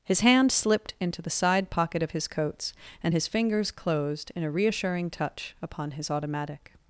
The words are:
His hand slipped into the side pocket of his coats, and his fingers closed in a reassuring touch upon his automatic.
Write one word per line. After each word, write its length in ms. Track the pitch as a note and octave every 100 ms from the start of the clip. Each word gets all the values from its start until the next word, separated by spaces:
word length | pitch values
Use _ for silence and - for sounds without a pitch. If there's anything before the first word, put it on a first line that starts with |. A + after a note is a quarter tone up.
His 180 | - F#3+
hand 320 | A#3 B3+ C4
slipped 420 | - G#3+ G#3+ - -
into 220 | F3 F3
the 80 | E3
side 400 | - F3+ F#3+ F#3+
pocket 320 | - E3+ E3
of 100 | D#3
his 160 | E3 -
coats, 460 | - D3+ - - - - -
and 120 | E3+
his 160 | E3 -
fingers 440 | A3 A3+ G#3+ G3+
closed 600 | - F3+ D3+ C#3+ D3 - F3
in 80 |
a 60 | D#3
reassuring 600 | D#3 G#3+ G#3+ F#3+ F3+ F3
touch 460 | - D3+ - - -
upon 300 | E3 - D3
his 180 | C#3 D3+
automatic. 600 | D3 D3 D3 D3 D3 - -